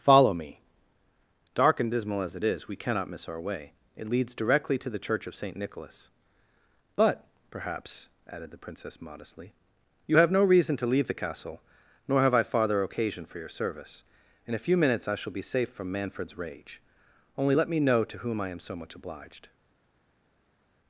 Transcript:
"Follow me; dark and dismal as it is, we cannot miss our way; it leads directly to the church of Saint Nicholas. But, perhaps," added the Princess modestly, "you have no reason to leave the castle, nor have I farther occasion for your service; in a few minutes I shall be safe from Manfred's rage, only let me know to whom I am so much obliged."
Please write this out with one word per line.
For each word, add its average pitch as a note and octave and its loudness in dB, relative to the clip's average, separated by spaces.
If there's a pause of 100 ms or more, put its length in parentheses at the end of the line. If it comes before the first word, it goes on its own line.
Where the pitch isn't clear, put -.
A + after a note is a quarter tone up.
"Follow C3+ 8
me; D#2 -10 (880)
dark C#3+ 4
and A#2 0
dismal G#2 -2
as F2 -6
it F2 -4
is, G#2 -2
we G#2 -6
cannot G2+ -4
miss F2 -10
our E2 -8
way; E2+ -8 (220)
it G#2+ -10
leads A#2+ -2
directly C3+ 0
to B2+ -6
the G#2+ -6
church G#2 -4
of F2+ -12
Saint F#2+ -8
Nicholas. - -10 (880)
But, G#3 4 (240)
perhaps," - -10 (180)
added E2 -12
the D2 -18
Princess - -14
modestly, D#2 -16 (540)
"you D3+ 4
have E3 6
no F#3+ 4
reason F3+ 6
to B2 0
leave C3 2
the - -4
castle, E2 -8 (460)
nor C3+ 2
have C3+ 4
I A#2 4
farther G#2 2
occasion G2 -2
for F2 -12
your D#2+ -10
service; D#2 -8 (420)
in A#2 -2
a G#2+ -6
few F3+ 4
minutes C3 4
I G#2 0
shall - -8
be F#2+ -4
safe B2+ -2
from F#2 -8
Manfred's F#2+ -4
rage, D#2 -10 (560)
only C#3 2
let D3+ 2
me D#3+ 0
know B2+ 4
to - -6
whom A2+ -4
I F#2+ -4
am F2 -8
so - -8
much E2 -10
obliged." D#2 -14 (1400)